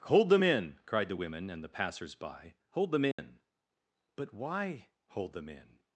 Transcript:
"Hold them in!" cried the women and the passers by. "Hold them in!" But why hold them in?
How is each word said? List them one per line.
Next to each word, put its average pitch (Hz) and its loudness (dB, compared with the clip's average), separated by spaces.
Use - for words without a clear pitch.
"Hold 190 6
them 190 8
in!" 110 2
cried 104 0
the 95 -2
women 87 -6
and 80 -10
the 80 -12
passers 90 -6
by. 78 -12
"Hold 180 -2
them 147 2
in!" - -4
But 139 -10
why 160 -6
hold 95 -6
them 78 -10
in? 71 -20